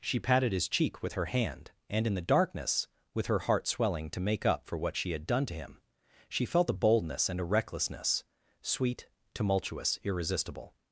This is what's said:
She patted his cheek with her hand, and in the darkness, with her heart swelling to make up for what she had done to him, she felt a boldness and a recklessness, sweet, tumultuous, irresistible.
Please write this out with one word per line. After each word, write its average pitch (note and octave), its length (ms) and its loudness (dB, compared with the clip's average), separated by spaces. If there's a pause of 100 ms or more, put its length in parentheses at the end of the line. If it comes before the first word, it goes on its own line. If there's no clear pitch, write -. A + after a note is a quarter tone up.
She - 160 -2
patted C3 320 4
his F#2 160 0
cheek - 360 0
with F2+ 100 -4
her F2+ 120 0
hand, D#2+ 440 -4 (180)
and A2 200 0
in G#2 80 2
the F#2 60 -2
darkness, G#2+ 680 0 (260)
with A2+ 140 -2
her G#2 120 2
heart G2+ 280 2
swelling E2 420 0
to - 100 -6
make G#2 280 0
up F2 180 0
for - 120 -4
what D#2+ 180 -2
she - 160 -2
had D#2+ 160 -4
done C3 180 0
to - 80 -8
him, - 260 -10 (480)
she - 180 -2
felt E3 260 2
a G2+ 40 0
boldness F#2+ 560 2
and F2+ 120 -2
a F2+ 40 0
recklessness, - 800 -2 (380)
sweet, - 460 -2 (260)
tumultuous, G2 720 0
irresistible. F2 680 -2 (180)